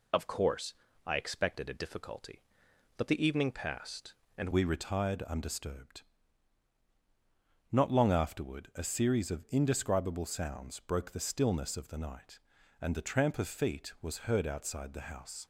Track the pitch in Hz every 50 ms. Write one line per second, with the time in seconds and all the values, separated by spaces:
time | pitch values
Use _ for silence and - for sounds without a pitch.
0 | _ _ - 92 - - - - 98 82 - - - - - _ _ _ _ -
1 | _ - 78 69 - - - - 98 90 - - - - - - 85 - - -
2 | - - - - - - - _ _ _ _ _ _ _ _ _ _ _ _ -
3 | 117 - 156 - 156 156 147 147 143 135 - - - 82 65 - - - - -
4 | _ - - _ _ _ _ - 95 92 92 92 95 82 80 76 - - 98 98
5 | 101 98 98 - - - 82 80 71 76 - - - 73 69 67 65 _ _ -
6 | - _ _ _ _ _ _ _ _ _ _ _ _ _ _ _ _ _ _ _
7 | _ _ _ _ _ _ _ _ _ _ _ _ _ _ 110 123 139 - 127 127
8 | 120 107 90 82 80 - - - 76 67 65 71 - - _ - 85 - - -
9 | 117 120 127 117 95 - 90 78 - - - 135 147 135 135 - - - 98 95
10 | 92 95 85 87 82 - - - 87 76 67 64 64 64 - - _ - 90 90
11 | - - - 87 - - - - 139 120 95 76 69 - - - 69 - - 78
12 | 80 73 65 62 - - - - _ _ _ _ _ _ _ _ 82 82 85 80
13 | - - - 131 139 151 - - 98 - - - 147 113 73 67 - - - -
14 | - 82 - - - 113 117 104 82 78 71 73 - - - 73 69 69 71 71
15 | - - 78 64 65 - - - -